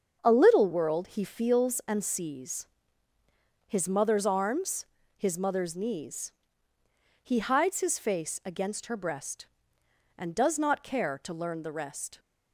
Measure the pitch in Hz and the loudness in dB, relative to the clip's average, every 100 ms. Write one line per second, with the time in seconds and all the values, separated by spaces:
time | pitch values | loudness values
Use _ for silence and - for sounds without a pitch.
0 | _ _ 233 233 403 440 196 165 160 160 | _ _ 4 8 8 8 4 2 0 0
1 | 190 - 185 - 233 247 254 247 - 208 | -4 -6 -6 -4 2 2 2 -2 -4 -4
2 | - - 160 135 131 - - _ _ _ | -2 -6 -6 -10 -10 -12 -12 _ _ _
3 | _ _ _ _ _ _ _ 202 180 190 | _ _ _ _ _ _ _ -4 0 0
4 | 214 208 202 190 196 285 381 - - _ | 2 2 2 0 0 -2 -4 -8 -10 _
5 | _ _ 202 170 196 185 175 170 226 185 | _ _ -4 -2 -2 -2 -4 -4 -4 -4
6 | 123 - - _ _ _ _ _ _ _ | -8 -10 -12 _ _ _ _ _ _ _
7 | _ _ - 240 202 269 359 - 359 - | _ _ -2 -2 2 2 2 0 -2 -2
8 | 220 185 156 - 190 175 190 208 - 226 | -2 -2 -4 -8 -10 -4 -4 -6 -8 -6
9 | 175 139 - - - _ _ _ _ _ | -6 -6 -10 -14 -18 _ _ _ _ _
10 | _ - 175 165 277 294 302 269 - 262 | _ -10 -6 2 2 2 0 0 -2 -2
11 | 165 135 - 165 170 165 160 156 143 - | -2 -4 -8 -6 -6 -6 -6 -6 -8 -10
12 | - - _ _ _ | -12 -14 _ _ _